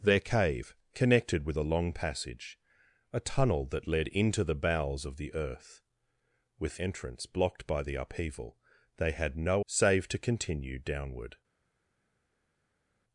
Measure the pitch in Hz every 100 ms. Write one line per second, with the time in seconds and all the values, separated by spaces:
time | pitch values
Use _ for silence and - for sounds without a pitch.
0 | 101 98 - 117 90 64 - - _ -
1 | 127 123 - 82 73 73 76 82 87 -
2 | 80 71 73 60 - - _ _ _ _
3 | _ 120 - - 131 78 67 78 - 80
4 | 73 98 110 107 82 76 87 82 71 69
5 | 71 67 73 80 71 62 - - _ _
6 | _ _ _ _ _ _ 76 - 92 -
7 | 64 62 - 90 90 - - 73 71 67
8 | 65 - 80 - 58 _ _ _ _ _
9 | 82 80 78 76 82 98 101 - 104 95
10 | - 101 - 117 - 76 65 65 65 71
11 | 69 62 58 - _ _ _ _ _ _
12 | _ _ _ _ _ _ _ _ _ _
13 | _